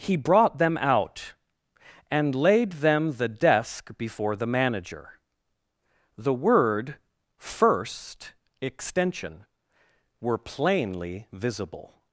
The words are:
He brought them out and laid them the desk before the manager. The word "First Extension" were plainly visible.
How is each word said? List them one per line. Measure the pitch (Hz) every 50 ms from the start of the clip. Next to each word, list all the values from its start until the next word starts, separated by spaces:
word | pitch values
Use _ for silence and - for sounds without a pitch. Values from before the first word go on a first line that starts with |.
He | - - 190
brought | 156 120 151 180 214 233 - -
them | 139 165 165 165 -
out | 120 139 131 110 92 - _ - - - - _ _ _ _ _ _ _ _ _ _ - - - _ _
and | 147 151 147 147 127
laid | 131 147 185 208 226 240 196
them | 175 147 143 156 151 151 156 160 135
the | 117 120
desk | 113 110 - 165 165 120 107 117 - - - _ - 113 -
before | 117 110 - - 107 107 104
the | 98 117
manager. | 117 123 127 131 127 113 98 87 - - 76 - - - _ _ _ _ _ _ _ _ _ _ _ _ _ _ _ _ _ _ _ _
The | - 113 143 131
word | 123 139 214 247 196 131 110 104 104 120 143 143 _ _ _ _ _ _ _ _
"First | _ - - - - 226 233 156 92 104 - - - - - - _ - - _ _ _ _ _ _
Extension" | 131 135 _ - - - - 180 180 185 - - - 80 80 85 101 _ _ _ _ _ _ _ _ _ _ _ _ _ _ _
were | 113 120 117
plainly | 107 _ - - - 139 175 196 185 123 98 92 90 87 87 90 101 113 _ -
visible. | 95 107 123 107 - 98 78 - - - - _ _ _ _